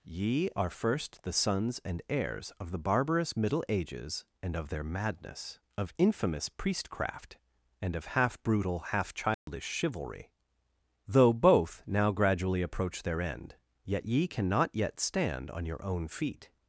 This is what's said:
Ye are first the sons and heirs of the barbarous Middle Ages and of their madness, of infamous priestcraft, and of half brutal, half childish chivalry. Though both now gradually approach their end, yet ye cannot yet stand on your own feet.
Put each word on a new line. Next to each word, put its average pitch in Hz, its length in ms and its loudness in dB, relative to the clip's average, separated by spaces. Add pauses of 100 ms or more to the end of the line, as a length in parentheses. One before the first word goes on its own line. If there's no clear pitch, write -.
Ye 107 520 0
are 90 160 0
first - 500 -2
the 92 120 -4
sons 107 520 0
and 85 240 -2
heirs 69 500 -4
of 85 120 -6
the 90 80 -4
barbarous 139 580 2
Middle 113 320 2
Ages 76 560 -4 (160)
and 87 140 -2
of 80 140 -4
their 78 140 -2
madness, 90 760 -6 (180)
of 101 200 -4
infamous 104 500 2
priestcraft, - 880 -6 (440)
and 90 140 -2
of - 180 -6
half 127 280 2
brutal, 92 380 2
half - 340 -2
childish - 520 -4
chivalry. 71 680 -4 (760)
Though 120 280 8
both 117 520 4
now 104 260 2
gradually 92 500 2
approach 87 420 -2
their 82 160 -2
end, 69 360 -6 (280)
yet 95 220 -2
ye 131 220 2
cannot 104 460 2
yet 104 260 -2
stand 78 520 -2
on 85 140 -4
your 80 180 -6
own 90 240 -2
feet. - 420 -8 (180)